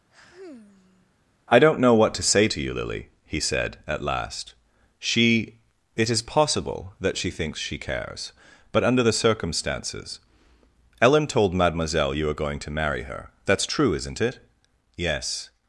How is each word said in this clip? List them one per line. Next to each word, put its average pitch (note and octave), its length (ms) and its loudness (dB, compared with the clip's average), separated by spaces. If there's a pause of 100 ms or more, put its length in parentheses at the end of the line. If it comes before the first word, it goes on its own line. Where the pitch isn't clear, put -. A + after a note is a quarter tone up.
(1500)
"I A#2+ 80 8
don't D3+ 200 6
know B2 160 6
what G#2+ 200 4
to F#2 80 -6
say G#2 240 4
to F2 140 -4
you, C2 140 -4
Lily," A1+ 360 -8 (160)
he - 140 -6
said, A#1+ 380 -4 (100)
at D2+ 160 -6
last. B1+ 500 -6 (460)
"She A#2 560 2 (400)
it A2+ 140 0
is A2+ 120 0
possible G2 760 -2
that F#2 180 -2
she F2+ 140 -4
thinks D#2 280 -6
she - 200 -8
cares, - 560 -10 (380)
but A2 120 2
under B2 200 4
the A2+ 100 4
circumstances" - 1040 -2 (840)
"Ellen D3 260 6
told G2+ 260 4
Mademoiselle D#2+ 600 2
you D2+ 140 0
are D2 40 -2
going D2 280 -4
to D2 100 -10
marry D2 320 -4
her. - 280 -14 (140)
That's G2 200 0
true, B2+ 280 0
isn't C2+ 280 -6
it?" A#2+ 180 -2 (580)
"Yes." - 520 -6 (200)